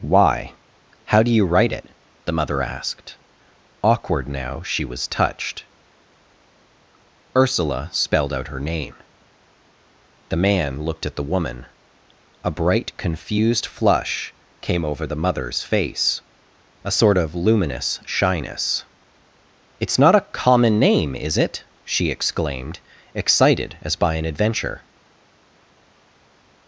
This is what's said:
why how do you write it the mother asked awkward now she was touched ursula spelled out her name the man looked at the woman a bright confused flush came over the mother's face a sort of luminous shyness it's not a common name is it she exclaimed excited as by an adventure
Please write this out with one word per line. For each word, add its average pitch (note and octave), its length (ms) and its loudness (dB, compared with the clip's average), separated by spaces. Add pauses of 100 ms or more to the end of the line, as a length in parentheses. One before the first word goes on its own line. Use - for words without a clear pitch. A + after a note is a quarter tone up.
why D2+ 540 2 (500)
how G#2+ 160 4
do A#2+ 80 2
you A2 160 4
write F2+ 260 2
it - 200 -10 (340)
the E2+ 60 -2
mother D2 320 0
asked - 560 -10 (640)
awkward E2 440 0
now C2+ 360 -6
she - 200 -6
was B1 240 -8
touched - 580 -4 (1700)
ursula D2+ 540 0
spelled C#2+ 420 0
out C2 140 -4
her C2+ 120 -8
name D#2 360 -6 (1300)
the E2+ 120 0
man E2 400 0
looked D#2+ 240 -4
at D#2 120 -4
the C#2+ 120 -4
woman C2+ 380 -4 (760)
a F#2+ 60 -2
bright F2 480 0
confused G#2 680 -2
flush - 680 0 (260)
came F2 240 0
over D2+ 220 -2
the C#2+ 100 -4
mother's D2 460 -2
face - 600 -2 (600)
a G2 80 -4
sort G#2 260 4
of E2 180 0
luminous F2 680 0
shyness - 840 -4 (920)
it's - 200 -2
not D#3 160 8
a G3+ 120 2
common A#2+ 520 4
name C3 340 2
is D#2+ 240 -4
it - 280 -2 (180)
she - 260 -2
exclaimed C#2+ 680 -4 (340)
excited G#2 680 2
as - 120 -4
by E2 200 0
an D#2+ 100 -2
adventure D#2+ 640 -2 (1800)